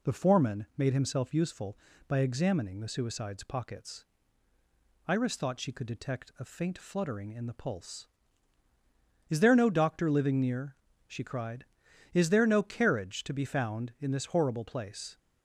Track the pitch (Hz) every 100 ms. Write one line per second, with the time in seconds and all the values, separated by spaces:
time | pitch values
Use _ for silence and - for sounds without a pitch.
0 | - - 175 196 123 101 110 - 135 135
1 | 131 139 123 156 165 - 98 - _ -
2 | _ 139 135 123 180 180 101 95 113 -
3 | 117 - 104 98 - 131 110 101 - -
4 | _ _ _ _ _ _ _ _ _ _
5 | - 196 247 - 135 127 - - 117 113
6 | - 127 - - 123 - 175 180 - 196
7 | 175 101 101 117 120 - 139 92 - -
8 | - _ _ _ _ _ _ _ _ _
9 | _ _ _ 151 220 247 233 160 156 -
10 | 165 143 139 135 131 123 143 _ _ _
11 | _ - 123 127 113 120 - _ _ -
12 | _ 175 165 208 233 208 202 - 233 120
13 | 95 - - 135 135 143 113 110 120 _
14 | 139 135 - 175 143 117 113 131 98 -
15 | - - _ _